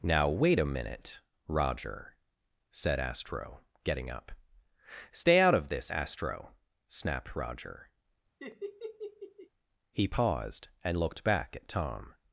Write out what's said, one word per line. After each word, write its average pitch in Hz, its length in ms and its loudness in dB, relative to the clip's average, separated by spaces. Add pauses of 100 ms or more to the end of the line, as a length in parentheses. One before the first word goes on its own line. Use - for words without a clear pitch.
"Now, 76 260 6
wait 135 300 4
a 78 60 4
minute, 64 540 -4 (280)
Roger," 65 680 -2 (560)
said 69 280 2
Astro, - 600 -4 (220)
getting 65 260 -2
up. - 220 -10 (800)
"Stay 170 260 6
out 185 160 8
of 80 140 4
this, - 240 -2
Astro!" - 640 -4 (340)
snapped - 480 -4
Roger. - 540 -8 (2000)
He 98 160 0
paused 73 600 -2 (160)
and 87 140 0
looked 82 260 0
back 104 320 0
at - 120 -14
Tom. 76 460 -6 (180)